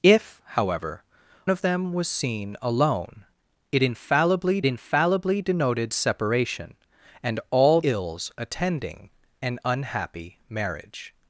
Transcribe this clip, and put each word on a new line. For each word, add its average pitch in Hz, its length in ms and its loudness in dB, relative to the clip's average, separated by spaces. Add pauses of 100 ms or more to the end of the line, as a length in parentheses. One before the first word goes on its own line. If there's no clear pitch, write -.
If, 208 400 6
however, 82 600 -4 (460)
of 185 100 0
them 180 320 -2
was 175 160 -2
seen 104 540 -4
alone 120 640 0 (480)
it 135 80 4
infallibly 175 840 2
infallibly 180 760 0
denoted 127 500 0
separation, 117 840 -2 (440)
and 113 200 -4 (100)
all 147 300 6
ills 95 540 -4
attending 135 760 -6 (300)
an 123 220 -4
unhappy 117 760 -6 (120)
marriage. 104 640 -8 (160)